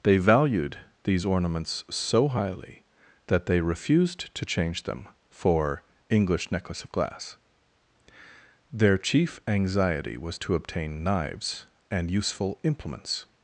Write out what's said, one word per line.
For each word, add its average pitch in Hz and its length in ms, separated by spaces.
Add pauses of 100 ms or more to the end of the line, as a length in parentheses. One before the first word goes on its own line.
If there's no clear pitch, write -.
They 98 140
valued 104 600 (260)
these 95 220
ornaments 87 640
so - 380
highly, 104 580 (420)
that 87 180
they 87 160
refused 147 720
to - 100
change - 380
them - 240 (220)
for 78 540 (260)
English 95 420
necklace - 320
of - 80
glass. - 460 (1300)
Their 101 260
chief - 500
anxiety 92 720
was 82 220
to 92 160
obtain 78 480
knives 85 600 (240)
and 85 220
useful 98 520
implements. - 640 (180)